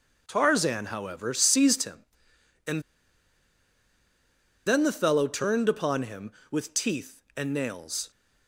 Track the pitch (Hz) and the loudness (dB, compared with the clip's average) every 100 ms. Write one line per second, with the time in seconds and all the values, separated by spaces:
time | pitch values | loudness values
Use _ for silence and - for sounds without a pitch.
0 | _ _ - 208 294 277 160 110 104 110 | _ _ -4 2 4 4 2 -2 -6 -6
1 | 98 85 110 - - 262 277 - - 78 | -8 -6 -6 2 2 6 4 2 -4 -10
2 | _ _ _ _ _ _ - 156 - _ | _ _ _ _ _ _ -6 -6 -8 _
3 | _ _ _ _ _ _ _ _ _ _ | _ _ _ _ _ _ _ _ _ _
4 | _ _ _ _ _ _ - 269 302 - | _ _ _ _ _ _ 0 4 2 2
5 | 170 151 143 - 190 226 220 - 151 135 | 2 4 2 -2 0 2 0 0 -2 -2
6 | 120 98 104 - _ 156 - - 233 143 | -4 -10 -14 -16 _ -6 -4 -4 -2 -4
7 | - - _ - 139 143 127 92 80 - | -8 -20 _ -8 -4 -4 -4 -8 -8 -8
8 | - _ _ _ | -10 _ _ _